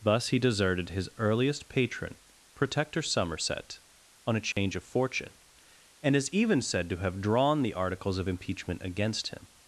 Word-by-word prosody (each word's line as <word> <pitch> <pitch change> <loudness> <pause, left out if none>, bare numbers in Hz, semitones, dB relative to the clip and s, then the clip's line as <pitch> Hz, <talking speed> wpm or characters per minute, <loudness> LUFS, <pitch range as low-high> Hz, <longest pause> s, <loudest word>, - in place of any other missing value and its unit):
Thus 110 +2 +3
he 130 - +4
deserted 95 -8 +2
his 95 +1 -4
earliest 125 +7 +1
patron, 125 -4 -1 0.4
protector 150 +2 0
Somerset, 95 - -1 0.5
on 120 - +2
a 110 - 0
change 100 -3 0
of 90 - -6
fortune, 130 +4 -1 0.7
and 140 -2 +4
is 135 -1 +2
even 210 - +4
said 90 -7 -1
to 95 - -2
have 95 +1 -3
drawn 130 +9 +4
the 115 -6 -1
articles 95 +1 -2
of 95 0 -2
impeachment 90 -1 -5
against 105 +4 -1
him. - - -15
105 Hz, 160 wpm, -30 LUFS, 95-130 Hz, 0.7 s, he